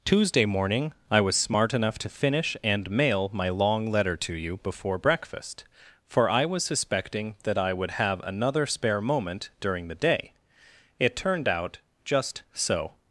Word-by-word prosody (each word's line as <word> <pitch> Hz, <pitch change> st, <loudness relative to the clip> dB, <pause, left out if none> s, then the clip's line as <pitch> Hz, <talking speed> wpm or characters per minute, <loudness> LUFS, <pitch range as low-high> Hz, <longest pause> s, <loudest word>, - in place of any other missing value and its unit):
Tuesday 195 Hz, -, +5 dB
morning 105 Hz, +9 st, 0 dB, 0.2 s
I 105 Hz, 0 st, +6 dB
was 95 Hz, -2 st, +2 dB
smart 110 Hz, +2 st, +3 dB
enough 110 Hz, -2 st, 0 dB
to -, -, -6 dB
finish 150 Hz, +3 st, 0 dB
and 100 Hz, -3 st, 0 dB
mail 100 Hz, -6 st, +2 dB
my 90 Hz, -3 st, -1 dB
long 105 Hz, +4 st, +1 dB
letter 100 Hz, -6 st, +1 dB
to 85 Hz, -, -4 dB
you 85 Hz, +2 st, -6 dB
before 95 Hz, 0 st, -5 dB
breakfast 90 Hz, -, -1 dB, 0.5 s
for -, -, +4 dB
I 125 Hz, +5 st, +4 dB
was 180 Hz, +1 st, -1 dB
suspecting 110 Hz, -, -2 dB
that 105 Hz, -2 st, -1 dB
I 95 Hz, 0 st, +1 dB
would 95 Hz, -1 st, -3 dB
have 100 Hz, -4 st, 0 dB
another 125 Hz, +10 st, 0 dB
spare 110 Hz, -6 st, 0 dB
moment 100 Hz, -6 st, -3 dB
during 90 Hz, -4 st, -3 dB
the 80 Hz, -, -9 dB
day. -, -, +1 dB, 0.7 s
It 125 Hz, -1 st, +3 dB
turned 185 Hz, +3 st, -1 dB
out 85 Hz, -1 st, -1 dB, 0.3 s
just -, -, -1 dB
so. -, -, -1 dB
105 Hz, 165 wpm, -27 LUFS, 95-125 Hz, 0.7 s, I